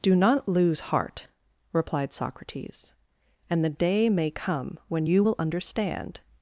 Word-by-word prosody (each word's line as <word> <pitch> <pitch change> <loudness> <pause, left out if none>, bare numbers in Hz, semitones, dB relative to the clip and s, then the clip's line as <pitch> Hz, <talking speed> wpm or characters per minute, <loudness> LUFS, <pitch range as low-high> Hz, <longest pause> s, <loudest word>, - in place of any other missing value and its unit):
Do 190 -2 +5
not 230 +9 +4
lose 175 -4 +3
heart, - - -3 0.5
replied 150 -4 -1
Socrates, - - -9 0.6
and 170 -1 +1
the 160 - +2
day 180 +9 +2
may 165 -7 +1
come 165 0 -5
when 160 -1 -1
you 185 +5 +4
will 220 +1 +3
understand. 175 +4 -2
175 Hz, 140 wpm, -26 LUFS, 160-195 Hz, 0.6 s, Do